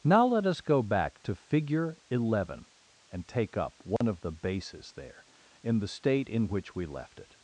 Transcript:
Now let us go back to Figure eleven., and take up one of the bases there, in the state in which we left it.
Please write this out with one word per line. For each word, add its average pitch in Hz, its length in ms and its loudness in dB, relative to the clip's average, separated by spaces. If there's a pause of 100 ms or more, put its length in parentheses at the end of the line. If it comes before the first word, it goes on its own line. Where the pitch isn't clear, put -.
Now 208 220 8
let 226 220 2
us 180 140 0
go 143 200 4
back 101 420 0
to 101 120 -4
Figure 156 600 -2 (120)
eleven., 113 540 0 (480)
and 90 160 -8
take 117 300 -2
up 76 260 -4
one 110 240 -2
of 95 140 -4
the 85 100 -6
bases 92 640 -6
there, - 300 -18 (360)
in 113 180 0
the 101 80 -4
state 139 420 0
in 113 180 0
which 95 260 -4
we 90 120 -4
left 71 340 -12
it. - 240 -20